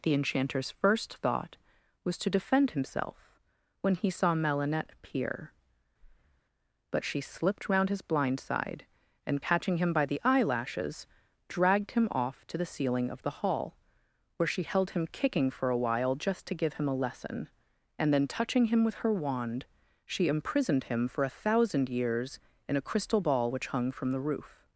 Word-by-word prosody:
The 160 - +3
Enchanter's 135 -1 0
first 210 +4 +2
thought - - -2 0.5
was 180 -1 -2
to 200 - 0
defend 265 +8 +3
himself 135 -3 -5 0.4
when 195 -1 +3
he 190 +3 0
saw 175 -1 +2
Melinette 155 -1 0
appear, - - -5 1.4
but - - 0
she 145 - -2
slipped 185 +9 -2
round 190 0 +4
his 200 -1 -2
blind 140 -4 +1
side, - - -4 0.4
and 140 -1 -1
catching 175 +4 +1
him 175 0 +2
by 155 -3 +3
the 145 +1 -3
eyelashes 260 +1 +1 0.4
dragged 195 +3 +3
him 235 -2 +3
off 125 +1 -2
to 165 - -6
the 175 - -1
ceiling 125 -5 -1
of - - -10
the - - -4
hall, - - -1 0.6
where 170 - +2
she 180 - 0
held 190 +2 +1
him 170 -3 -1
kicking 165 - +1
for 130 0 -2
a 125 - +2
while 120 +2 +1
just 185 +6 -3
to 190 - -3
give 160 -3 -1
him 150 -1 -1
a 135 - 0
lesson, 130 -2 -4 0.5
and 150 -2 +3
then 140 -1 +4
touching 235 - +2
him 230 0 +4
with 225 - 0
her 225 - +1
wand 130 - -2 0.4
she - - +1
imprisoned 155 - +1
him 120 0 0
for 140 +3 -1
a 135 - +1
thousand 215 - +2
years 125 +1 -2 0.3
in 140 - +1
a - - +1
crystal 215 - 0
ball 130 -9 +2
which 130 - -3
hung 125 -1 -1
from 130 -1 -3
the 135 - -1
roof. 145 +1 -5
150 Hz, 175 wpm, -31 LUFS, 130-190 Hz, 1.4 s, round